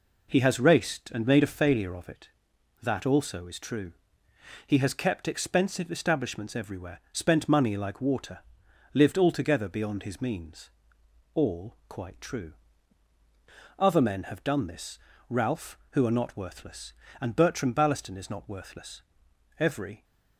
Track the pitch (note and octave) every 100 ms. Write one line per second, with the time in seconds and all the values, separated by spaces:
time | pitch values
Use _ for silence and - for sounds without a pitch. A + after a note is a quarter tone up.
0 | _ _ _ C3+ C3 B2 C3+ D3+ - -
1 | - A#2 A2+ C#3+ C#3+ - D3 A#2+ F#2 F2+
2 | - - - _ _ _ _ _ A#2+ G2
3 | C3+ C#3+ - F2 F2 - - A2+ F2+ -
4 | _ _ _ _ - - - C#3 C3 -
5 | F#3+ - - - - F#3 G3 - E3+ E3
6 | - D#3 B2 - G#2 B2 G#2 F#2+ F2+ F2
7 | _ - - D#3+ - D3 A#2+ G2+ G2 -
8 | C3+ C3 - F#2 - - _ _ _ B2+
9 | C#3+ F#3+ F3 D3+ C3+ C#3 G2+ G#2+ G#2+ G2+
10 | G#2 F2+ B2+ F#2+ D#2+ D#2 - _ _ _
11 | _ _ _ - C3+ E2+ G#2 - _ -
12 | F#2 - - B2 E2 - _ _ _ _
13 | _ _ _ _ _ - - - F#3+ E3
14 | A#2 F#2+ - G2+ - C#3+ F2+ E2+ - -
15 | _ - _ A#2+ A#2 D#3+ - - _ D3
16 | A#2 A#2+ A#2+ - F2+ - - - - -
17 | - - B2 A2 E3+ - C3 A#2 D3+ C#3
18 | - F#2+ - G#2 - F#2+ - - - -
19 | _ _ _ _ _ _ D#3 - F#2+ G#2+
20 | _ _ _